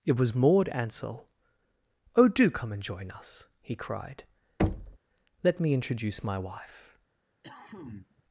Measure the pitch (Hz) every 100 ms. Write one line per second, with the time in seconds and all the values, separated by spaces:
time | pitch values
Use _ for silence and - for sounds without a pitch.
0 | - 123 123 123 135 196 185 127 117 -
1 | 110 113 - _ _ _ _ _ _ _
2 | _ - 247 - 214 - 113 101 95 92
3 | 95 - - - - _ - 117 - 104
4 | - - - _ _ _ - - - -
5 | _ _ _ _ 175 170 160 135 - 120
6 | 110 - 107 98 92 - - - - _
7 | _ _ _ _ - - - 202 139 104
8 | 92 _ _